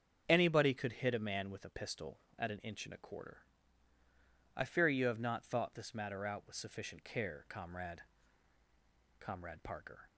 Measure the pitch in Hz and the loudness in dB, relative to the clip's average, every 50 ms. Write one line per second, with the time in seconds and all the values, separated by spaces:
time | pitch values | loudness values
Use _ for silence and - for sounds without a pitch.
0 | _ _ _ _ _ - 165 175 175 170 156 151 143 139 127 - - 120 113 - | _ _ _ _ _ 6 8 8 8 8 8 8 8 6 4 2 -2 -4 -2 2
1 | - 127 120 110 107 107 98 98 98 98 98 95 - 95 _ - 107 - - - | 2 2 2 2 0 0 0 -2 -2 -2 -6 -8 -10 -12 _ -8 -6 -6 -6 -6
2 | 87 69 - - _ _ - - 120 110 107 98 - 113 104 - - 104 - - | -6 -8 -8 -12 _ _ -6 -4 -4 -4 -4 -4 -6 -8 -6 -6 -8 -10 -10 -12
3 | - - 101 - - - - - - _ _ _ _ _ _ _ - _ _ _ | -10 -10 -10 -10 -10 -12 -14 -18 -20 _ _ _ _ _ _ _ -20 _ _ _
4 | _ _ _ - - _ _ _ _ _ _ - 131 - - 175 170 156 139 131 | _ _ _ -20 -20 _ _ _ _ _ _ -4 -4 0 4 4 6 6 6 4
5 | 127 123 113 110 117 120 117 - - - - 120 104 - - 120 104 - - 110 | 4 2 2 2 0 -2 -2 -2 -4 -2 0 0 0 0 -6 -10 -12 -8 -6 -4
6 | 104 101 101 95 101 104 104 95 - - - - - 104 - - 101 - - 80 | -4 -4 -4 -4 -2 -4 -4 -4 -8 -10 -10 -10 -10 -8 -8 -8 -8 -8 -10 -12
7 | _ - - 131 110 90 76 71 - _ - 107 90 87 87 90 90 87 85 - | _ -4 -2 -2 -2 -2 -4 -8 -12 _ -8 -8 -8 -6 -6 -6 -6 -6 -8 -10
8 | - _ _ _ _ _ _ _ _ _ _ _ _ _ _ _ _ _ _ _ | -14 _ _ _ _ _ _ _ _ _ _ _ _ _ _ _ _ _ _ _
9 | _ _ _ _ - - 98 92 87 85 80 - _ - 87 76 69 - - - | _ _ _ _ -6 -6 -6 -6 -6 -10 -10 -8 _ -8 -8 -8 -8 -14 -16 -16
10 | - - _ | -20 -20 _